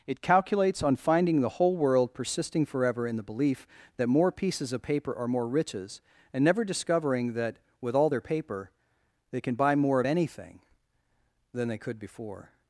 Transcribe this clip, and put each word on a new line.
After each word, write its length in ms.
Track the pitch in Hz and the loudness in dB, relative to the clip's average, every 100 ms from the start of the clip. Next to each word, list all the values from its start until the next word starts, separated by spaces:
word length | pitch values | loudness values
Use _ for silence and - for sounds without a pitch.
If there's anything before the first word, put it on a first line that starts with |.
| - | -8
It 140 | 135 | -8
calculates 600 | - 185 185 202 190 185 | 4 4 4 0 0 2
on 120 | 147 | 0
finding 460 | 131 - 165 175 156 | 2 2 2 4 2
the 80 | 120 | 0
whole 280 | - 180 180 | 2 0 2
world 360 | 139 131 123 | 2 4 2
persisting 520 | - 120 - 160 165 | -4 -6 -6 -4 -2
forever 420 | 147 135 127 120 120 | -2 0 0 0 -4
in 80 | |
the 80 | 113 | -4
belief 440 | 101 110 147 127 - - - - | -6 -2 0 0 -8 -20 -18 -2
that 100 | 123 | 2
more 240 | 139 180 | 4 2
pieces 420 | - 190 - 131 | 0 -4 -2 -6
of 80 | 123 | -6
paper 340 | - 147 139 | -4 -4 -4
are 120 | 123 120 | -6 -2
more 200 | 123 117 | -2 0
riches, 540 | 139 156 104 95 - _ _ _ | -2 -2 -8 -10 -16 _ _ _
and 100 | 131 | 2
never 200 | 147 196 | 4 4
discovering 720 | 208 170 - 170 151 127 120 | 0 -4 0 0 2 0 -2
that, 240 | 117 117 - _ _ | -2 -4 -6 _ _
with 140 | 123 | 0
all 140 | 131 151 | 2 2
their 140 | 127 | 0
paper, 500 | - 156 - 98 98 _ _ _ _ _ _ | -2 -6 -4 -10 -10 _ _ _ _ _ _
they 100 | 127 | -6
can 140 | 131 | -4
buy 200 | 117 139 | 0 2
more 240 | 143 139 135 | 2 2 2
of 80 | |
anything 580 | 127 170 160 - 87 90 _ _ _ _ _ _ _ _ _ | 0 0 -2 -6 -20 -20 _ _ _ _ _ _ _ _ _
than 140 | 120 117 | -6 -4
they 100 | 107 | -4
could 220 | - 113 | -8 -10
before. 520 | 104 - 110 95 - _ | -12 -14 -14 -14 -18 _